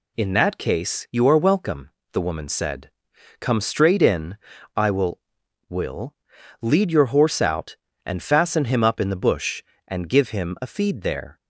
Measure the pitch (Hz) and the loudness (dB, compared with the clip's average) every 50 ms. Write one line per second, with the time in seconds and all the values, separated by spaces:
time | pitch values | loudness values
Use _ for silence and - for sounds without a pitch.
0 | _ _ _ - 104 95 92 104 147 202 - - - 120 110 82 90 - - - | _ _ _ -4 -2 0 2 2 2 0 -2 -2 -2 0 0 0 -2 -6 -8 -10
1 | - _ - 120 120 135 151 156 160 190 196 185 - - 82 69 67 - _ _ | -12 _ -2 2 4 4 4 4 4 2 0 0 -2 -6 -8 -8 -10 -18 _ _
2 | _ _ - 101 85 87 85 80 76 71 - - - 78 69 67 - _ _ _ | _ _ -4 -2 -2 -2 -4 -6 -6 -8 -6 -6 -4 -6 -6 -8 -12 _ _ _
3 | _ _ _ _ _ - _ _ - 127 117 110 - - - - 151 165 196 190 | _ _ _ _ _ -20 _ _ -2 -2 -2 -2 -2 -4 0 4 4 4 4 4
4 | 170 120 95 80 78 85 104 _ _ - - - - _ _ 107 107 107 98 95 | 4 4 4 0 -4 -8 -12 _ _ -20 -20 -20 -20 _ _ -2 0 0 0 0
5 | 95 87 - _ _ _ _ _ _ _ _ _ _ _ 90 90 85 67 67 80 | -2 -2 -4 _ _ _ _ _ _ _ _ _ _ _ -6 -4 -4 -4 -6 -8
6 | 113 151 _ _ _ _ _ - - - - _ - 113 135 185 214 180 160 156 | -10 -10 _ _ _ _ _ -20 -20 -20 -16 _ 0 2 2 2 2 2 4 2
7 | 139 117 131 143 151 160 - - 110 82 78 80 - - - _ _ _ _ _ | 2 4 4 4 4 4 2 0 0 0 0 -2 -6 -12 -20 _ _ _ _ _
8 | _ - 87 87 - - 147 151 175 170 - 160 143 117 131 120 113 113 113 - | _ -6 -6 -6 0 2 2 2 2 2 0 -2 0 2 2 2 2 2 2 2
9 | 104 98 98 90 110 120 87 71 - - - - _ _ _ _ _ _ 95 90 | -2 -2 -2 0 2 0 0 0 -4 -8 -8 -10 _ _ _ _ _ _ -6 -6
10 | 87 82 - 139 131 - - 101 90 85 92 - - - - - 202 208 165 107 | -4 2 2 2 2 2 -4 -4 -4 -4 -6 -8 -10 -10 -4 -4 -2 -2 -2 -2
11 | 87 90 76 71 71 71 - _ _ | -4 -4 -4 -4 -8 -12 -18 _ _